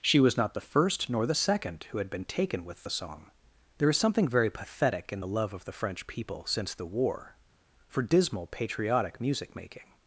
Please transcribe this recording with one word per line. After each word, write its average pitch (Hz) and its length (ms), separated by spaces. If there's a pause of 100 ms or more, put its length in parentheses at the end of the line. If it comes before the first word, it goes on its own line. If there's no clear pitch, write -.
She - 180
was 127 180
not 110 180
the - 60
first - 500
nor 117 160
the 156 80
second 190 560
who 110 80
had 98 100
been 95 160
taken 180 400
with 87 200
the - 60
song. 78 420 (460)
There 147 120
is 151 80
something 214 300
very 117 220
pathetic - 640
in 98 100
the 92 80
love 101 260
of 92 120
the 92 80
French - 340
people, - 400
since - 280
the 87 120
war, 107 500 (520)
for 135 140
dismal 117 440
patriotic 110 760
music - 340
making. - 380 (140)